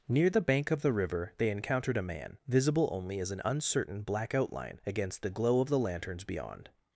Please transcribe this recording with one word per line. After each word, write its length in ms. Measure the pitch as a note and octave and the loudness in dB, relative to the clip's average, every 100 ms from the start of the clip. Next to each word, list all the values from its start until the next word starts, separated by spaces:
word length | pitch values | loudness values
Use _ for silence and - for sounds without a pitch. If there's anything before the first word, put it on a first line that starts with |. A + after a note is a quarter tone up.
| - | 2
Near 220 | B2+ F3+ | 4 4
the 120 | A3 | 4
bank 300 | E3+ C3+ D3 | 2 2 2
of 100 | D3+ | 2
the 100 | D3 | 2
river 420 | G#2+ F2+ F2 F2 - | 2 2 0 -4 -2
they 120 | A2+ | 0
encountered 480 | G2+ - B2+ B2+ A2 | 0 -2 -2 0 0
a 40 | |
man, 360 | F#2 D#2+ A#1+ - - | -2 -6 -10 -12 2
visible 420 | B2+ C#3 D3+ D#3 | 4 4 2 2
only 280 | F#2 F#2 G2 | 0 -4 -4
as 120 | F#2 | -4
an 100 | G2 | -2
uncertain 560 | - C#3+ - C#3 - G2+ | 0 0 0 0 -2 -6
black 320 | G#2 G#2 A2+ | -2 -4 0
outline 480 | C#3 - C2+ B1 - | 0 0 -4 -8 -8
against 360 | - G2+ G2 - | -4 -2 -4 -4
the 80 | G2+ | -6
glow 320 | F#2+ A#2 B2+ | 0 2 4
of 80 | C3 | 4
the 100 | C#3 | 2
lanterns 440 | G#2+ E2+ - F2+ | 0 -2 -6 -8
beyond. 460 | F#2+ F2 A1 G1+ - _ _ | -6 -6 -6 -12 -16 _ _